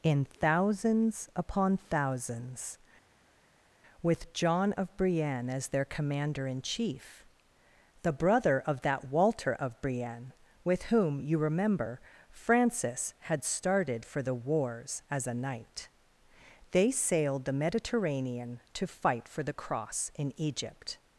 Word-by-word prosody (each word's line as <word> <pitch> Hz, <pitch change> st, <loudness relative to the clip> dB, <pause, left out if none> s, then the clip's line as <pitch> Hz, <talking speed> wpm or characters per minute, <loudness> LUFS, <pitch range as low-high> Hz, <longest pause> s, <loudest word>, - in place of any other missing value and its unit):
In 145 Hz, -4 st, +4 dB
thousands 210 Hz, -, +2 dB
upon 190 Hz, +2 st, +2 dB
thousands, 125 Hz, -7 st, -3 dB, 1.2 s
with 165 Hz, 0 st, +1 dB
John 175 Hz, +5 st, +3 dB
of 190 Hz, 0 st, -4 dB
Brienne 150 Hz, -10 st, +1 dB
as 130 Hz, 0 st, -3 dB
their 135 Hz, 0 st, +1 dB
Commander 145 Hz, -1 st, -2 dB
in 130 Hz, 0 st, -4 dB
Chief 230 Hz, -, -4 dB, 0.8 s
(the 170 Hz, -, +3 dB
brother 170 Hz, -, +4 dB
of 145 Hz, -5 st, 0 dB
that 140 Hz, -1 st, 0 dB
Walter 180 Hz, -, +3 dB
of 130 Hz, -5 st, -6 dB
Brienne 125 Hz, -2 st, -5 dB, 0.3 s
with 180 Hz, 0 st, +1 dB
whom, 165 Hz, -, +3 dB
you 160 Hz, +4 st, +1 dB
remember, 155 Hz, -, +1 dB, 0.3 s
Francis 235 Hz, -, +2 dB
had 155 Hz, -5 st, -2 dB
started 180 Hz, -13 st, +1 dB
for 145 Hz, -, -4 dB
the 130 Hz, -1 st, -2 dB
wars 125 Hz, -1 st, -2 dB
as 140 Hz, -3 st, -1 dB
a 125 Hz, -, -3 dB
knight), 120 Hz, -3 st, -7 dB, 0.8 s
they 195 Hz, +7 st, +6 dB
sailed 150 Hz, -, +2 dB
the 135 Hz, -, 0 dB
Mediterranean 135 Hz, -, -1 dB
to 190 Hz, -, -2 dB
fight 120 Hz, -7 st, 0 dB
for 155 Hz, -, -5 dB
the 145 Hz, 0 st, -5 dB
Cross -, -, -3 dB
in 140 Hz, -1 st, -4 dB
Egypt. 150 Hz, -8 st, -5 dB
145 Hz, 125 wpm, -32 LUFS, 130-180 Hz, 1.2 s, they